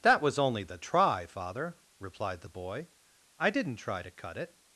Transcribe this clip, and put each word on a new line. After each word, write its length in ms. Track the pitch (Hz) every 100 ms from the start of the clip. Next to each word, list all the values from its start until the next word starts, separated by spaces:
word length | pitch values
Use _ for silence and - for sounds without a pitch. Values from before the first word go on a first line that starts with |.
"That 200 | - 262
was 180 | 147 143
only 240 | 139 110
the 140 | 92 90
try, 480 | - 170 190 98
father," 520 | 85 98 90 107 170 165 _ _
replied 420 | 95 - 101 90
the 80 | -
boy; 380 | 92 90 113 170 _ _ _ _ _
"I 120 | 175
didn't 260 | 269 185
try 260 | 113 - 92
to 100 | 87
cut 260 | - 87 98
it. 200 | 170 _ _